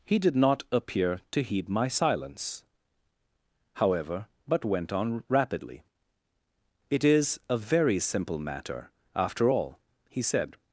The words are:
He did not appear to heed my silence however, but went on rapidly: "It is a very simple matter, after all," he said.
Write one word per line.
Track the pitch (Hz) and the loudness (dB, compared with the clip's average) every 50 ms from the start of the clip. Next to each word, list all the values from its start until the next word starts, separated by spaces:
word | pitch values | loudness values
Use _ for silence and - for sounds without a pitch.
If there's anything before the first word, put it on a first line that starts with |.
| _ | _
He | - 208 220 | 0 0 2
did | 185 180 139 | 2 2 4
not | 127 135 135 139 135 - _ | 4 4 4 2 0 -2 _
appear | - 120 - - - 98 92 90 90 90 _ _ | -2 -2 -2 -2 0 0 2 2 0 -4 _ _
to | - 147 131 | -4 -4 -2
heed | - 101 95 85 95 | 0 -2 -4 -2 0
my | 98 107 123 | 0 0 0
silence | 131 - - 170 151 117 73 67 69 139 - - - - - _ _ _ _ _ _ _ _ _ _ _ _ _ _ _ _ _ _ _ _ _ _ _ | 0 0 2 2 2 2 0 -4 -10 -12 -12 -10 -10 -10 -12 _ _ _ _ _ _ _ _ _ _ _ _ _ _ _ _ _ _ _ _ _ _ _
however, | - 113 98 92 85 76 76 85 95 107 _ _ _ _ | 0 2 2 2 0 -2 -4 -6 -6 -8 _ _ _ _
but | - 160 165 - | -2 -2 0 0
went | 110 98 90 85 - 101 | 0 -2 -2 -2 -2 -2
on | 95 107 117 117 117 - | -2 -2 -2 -4 -6 -4
rapidly: | _ 131 139 135 127 - - 73 60 64 - _ _ _ _ _ _ _ _ _ _ _ _ _ _ _ _ _ _ _ _ _ _ | _ 2 2 2 0 -4 -8 -8 -10 -14 -16 _ _ _ _ _ _ _ _ _ _ _ _ _ _ _ _ _ _ _ _ _ _
"It | 143 135 143 | -2 2 4
is | 147 151 151 147 - - - _ - | 6 6 6 4 0 -4 -8 _ -4
a | 127 | -4
very | 117 107 107 156 170 160 135 101 90 | -4 0 0 2 2 4 2 2 0
simple | - - - 98 87 - 82 | -2 -2 -2 -4 -2 -2 -4
matter, | 76 76 73 69 69 - - 65 62 62 - _ _ _ _ _ | -4 -4 -6 -8 -8 -8 -8 -10 -10 -10 -14 _ _ _ _ _
after | - 92 90 - - 117 | -2 -2 -2 0 2 2
all," | 123 135 110 76 67 67 _ _ _ _ _ _ _ | 2 2 0 -2 -4 -10 _ _ _ _ _ _ _
he | - 131 | -6 -4
said. | 117 - - 123 78 69 - _ _ _ | -2 0 0 0 -2 -2 -8 _ _ _